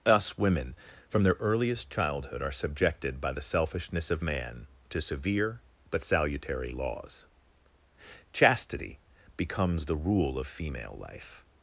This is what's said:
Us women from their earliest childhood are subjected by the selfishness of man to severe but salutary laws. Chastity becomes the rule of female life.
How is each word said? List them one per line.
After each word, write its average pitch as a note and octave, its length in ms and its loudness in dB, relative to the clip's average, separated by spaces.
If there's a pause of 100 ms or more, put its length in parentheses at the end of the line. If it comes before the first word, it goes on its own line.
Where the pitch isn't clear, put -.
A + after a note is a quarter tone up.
Us G#2+ 300 6
women D#2+ 400 2 (320)
from G#2 160 2
their F#2+ 160 6
earliest A#2 520 0
childhood C#2+ 500 -2
are C#2 100 -2
subjected D2 720 0
by C#2 100 -2
the C#2 100 -4
selfishness E2+ 680 0
of E2 140 0
man A#1+ 460 -6 (220)
to D#2+ 120 -2
severe G2+ 600 0 (300)
but - 120 -2
salutary C#2 680 0
laws. B1 540 -6 (1040)
Chastity A#2 680 2 (360)
becomes F2 500 0
the D#2+ 120 -2
rule D2+ 420 0
of C2+ 80 -6
female A#1+ 520 -8
life. - 460 -16 (180)